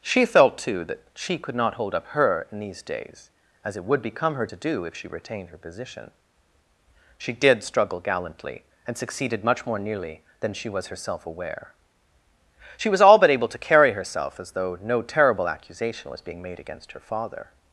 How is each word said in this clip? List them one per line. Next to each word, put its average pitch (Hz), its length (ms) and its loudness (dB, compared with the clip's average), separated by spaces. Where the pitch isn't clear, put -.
She - 240 2
felt, 147 320 6
too, 95 280 -4
that - 300 -10
she - 220 -6
could 131 180 -10
not 117 200 -2
hold 101 180 -4
up 85 140 -4
her 107 440 0
in 104 80 -10
these 101 220 -10
days, - 480 -12
as 104 140 -8
it 90 80 -10
would 131 160 2
become 139 340 -4
her 117 120 -4
to 101 100 -14
do 113 300 -6
if 82 100 -10
she - 140 -14
retained 92 400 -12
her 78 80 -20
position. 87 540 -16
She - 160 -8
did 123 300 4
struggle 95 360 -2
gallantly, 90 640 -6
and 120 100 -6
succeeded 117 460 -6
much 120 220 0
more 113 120 -2
nearly 101 460 -8
than 107 140 -4
she - 160 -10
was 98 180 -6
herself - 380 -10
aware. 82 480 -10
She - 120 -2
was 190 120 4
all 208 160 12
but 185 120 8
able 120 200 2
to - 80 -10
carry 151 340 6
herself 87 480 -6
as 92 120 -14
though 92 300 -4
no 117 200 0
terrible 117 480 2
accusation 85 600 -8
was - 100 -12
being 85 200 -12
made 90 200 -12
against - 320 -16
her - 80 -16
father. - 500 -8